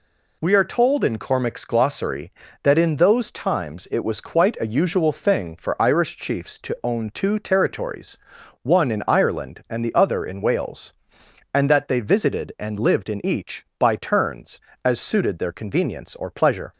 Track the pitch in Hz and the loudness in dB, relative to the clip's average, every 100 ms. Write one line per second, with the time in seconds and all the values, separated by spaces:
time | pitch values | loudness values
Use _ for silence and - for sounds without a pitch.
0 | _ _ _ _ 165 202 190 - 247 277 | _ _ _ _ 2 2 2 2 2 4
1 | 165 110 - 131 123 - - 117 135 - | 0 -2 -2 0 0 -4 -2 2 2 0
2 | 85 69 80 _ - _ 143 147 170 143 | -4 -6 -10 _ -20 _ 2 4 4 4
3 | 180 240 233 - 196 127 80 82 - 117 | 4 4 0 -6 -2 -2 -4 -10 -4 -2
4 | 101 107 - 160 190 - 113 117 175 185 | -2 -4 -2 2 2 2 -2 0 0 2
5 | 160 - - 160 85 80 - - 117 156 | 0 0 0 0 -2 -6 -4 2 2 2
6 | 160 - - 101 - - - 117 123 117 | 0 -6 -4 -4 -6 -12 -8 -6 -4 -2
7 | 110 - 196 214 - 190 170 - 87 50 | -4 -2 -2 -2 0 0 0 -2 -8 -8
8 | - - _ - - _ 120 180 139 107 | -14 -18 _ -20 -20 _ 2 2 4 0
9 | - 160 151 80 69 85 - 117 117 - | 2 2 2 -2 -8 -12 -10 -4 0 2
10 | 185 101 80 98 107 113 - - - _ | 2 0 -4 -2 0 0 -4 -10 -16 _
11 | _ _ - _ _ 139 139 147 - 127 | _ _ -20 _ _ 0 4 2 2 -2
12 | 107 208 151 92 78 - 107 104 135 151 | 2 2 2 -2 -6 -8 -6 0 0 0
13 | 101 101 190 127 - - _ _ 120 110 | -2 -4 -2 -4 -4 -12 _ _ 2 2
14 | - 208 95 60 - - _ _ 131 123 | 0 0 0 -6 -16 -20 _ _ 0 0
15 | - 214 117 87 90 - 107 151 156 73 | 0 0 0 -2 -6 -4 -4 -2 -2 -6
16 | - - 90 - 156 98 82 | -12 -10 -10 0 0 0 -8